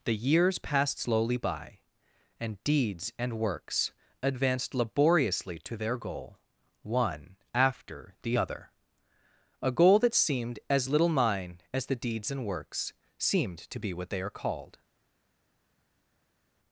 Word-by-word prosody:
The 115 - +1
years 165 - +4
passed 140 -1 +1
slowly 115 +1 +1
by, - - -5 0.6
and 110 -3 -6
deeds 120 - 0
and 120 -1 -2
works 105 -7 -1 0.3
advanced 130 -1 0
laboriously 120 - +2
to 115 +8 -8
their 110 +3 -2
goal, - - -9 0.4
one 100 - -2 0.2
after 130 +1 0
the - - 0
other - - -2 0.9
a 130 - +1
goal 185 +9 +8
that 240 0 +3
seemed 120 -5 +2
as 135 -2 +2
little 155 +4 +4
mine 100 - +1
as 130 -1 -2
the 135 - 0
deeds 115 -2 -3
and 135 -3 -4
works 100 -3 -4 0.2
seemed 85 - +1
to - - -9
be 105 -3 -4
what 90 +1 -7
they 95 - -2
are 95 - -3
called. - - -6
120 Hz, 135 wpm, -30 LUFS, 105-135 Hz, 0.9 s, goal